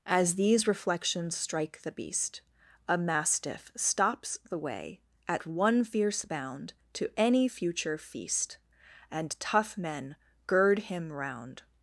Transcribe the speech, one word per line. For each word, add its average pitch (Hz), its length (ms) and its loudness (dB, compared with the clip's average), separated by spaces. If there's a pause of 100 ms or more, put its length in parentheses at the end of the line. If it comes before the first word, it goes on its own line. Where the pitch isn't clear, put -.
As 180 300 4
these 214 320 4
reflections 175 680 0
strike - 460 -4
the 160 100 -6
beast, - 500 -6 (460)
A 175 100 4
mastiff 160 760 0
stops - 640 0 (120)
the 180 80 -4
way, 123 440 -6 (260)
at 170 180 -2
one 202 380 2
fierce 208 440 0
bound, 143 500 -8 (220)
To - 220 -4
any 247 320 4
future 170 520 -2
feast, - 600 -6 (520)
And 160 300 -4
tough - 360 2
men 151 400 -6 (300)
gird 196 340 6
him 170 320 -6
round. 131 520 -8 (180)